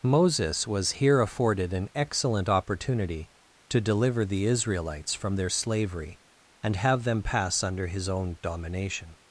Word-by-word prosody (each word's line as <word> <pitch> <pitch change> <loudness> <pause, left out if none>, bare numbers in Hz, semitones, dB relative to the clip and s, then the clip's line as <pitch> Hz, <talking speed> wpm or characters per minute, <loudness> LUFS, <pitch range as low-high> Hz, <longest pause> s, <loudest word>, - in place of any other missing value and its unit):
Moses 140 - +4
was 100 -4 0
here 140 -2 +5
afforded 105 -4 0
an 95 +1 -3
excellent 135 -9 0
opportunity 95 - -1 0.4
to 125 - +3
deliver 110 +2 +2
the 100 +1 -1
Israelites 90 -11 0
from 100 -2 -3
their 95 -2 -1
slavery 100 -8 -2 0.4
and 105 -1 0
have 130 +4 +2
them 115 -3 0
pass 95 -2 +1
under 95 -2 -3
his 95 +2 -4
own 95 -3 -3
domination. 85 0 -6
100 Hz, 140 wpm, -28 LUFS, 90-115 Hz, 0.4 s, here